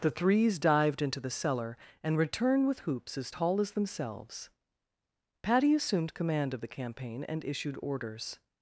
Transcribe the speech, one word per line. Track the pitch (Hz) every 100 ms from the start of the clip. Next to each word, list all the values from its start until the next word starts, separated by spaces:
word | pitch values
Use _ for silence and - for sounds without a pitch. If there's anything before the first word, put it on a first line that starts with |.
The | 156
threes | - 185 208 226 180
dived | 165 151 151 139
into | 143 131
the | 127
cellar, | - 160 127 117 117 - _
and | 160 156
returned | 160 - 254 269 269
with | 269
hoops | - 127 - -
as | 127
tall | - 170 196
as | 202
themselves. | - 202 - 123 101 113 - - _ _ _ _ _ _ _ _ _
Patty | 202 247 294
assumed | 302 - 185 160
command | - 165 151 143
of | 123
the | -
campaign | - 123 117 127 117
and | - 160
issued | - 143 151 135
orders. | 143 135 117 110 - - _ _